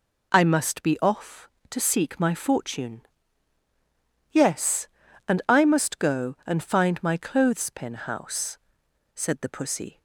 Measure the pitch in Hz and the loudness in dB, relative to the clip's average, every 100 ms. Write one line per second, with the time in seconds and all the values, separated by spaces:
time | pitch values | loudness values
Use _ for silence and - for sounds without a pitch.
0 | _ _ _ 190 170 160 - - 160 156 | _ _ _ 4 4 2 0 -4 -2 2
1 | 190 208 - - - _ _ 254 - 226 | 0 0 -8 -20 -20 _ _ -6 -2 0
2 | 151 - 165 165 - 269 - - 123 113 | -2 0 -2 0 0 0 -2 -8 -8 -10
3 | _ _ _ _ _ _ _ _ _ _ | _ _ _ _ _ _ _ _ _ _
4 | _ _ _ 311 254 139 - - - _ | _ _ _ 4 4 2 -4 -4 -8 _
5 | _ - - 185 - 254 311 - - - | _ -14 -2 0 4 6 6 4 0 0
6 | 156 131 127 131 - 170 - 196 180 175 | 0 0 -4 -8 -4 -4 0 2 2 0
7 | 175 170 - 269 262 226 - - 123 117 | -2 -4 -2 2 2 0 -6 -8 -12 -10
8 | - 117 - - - - _ _ _ _ | -8 -8 -8 -8 -8 -12 _ _ _ _
9 | _ - - 147 - - 135 - - _ | _ -8 -6 -4 -8 -8 -8 -8 -10 _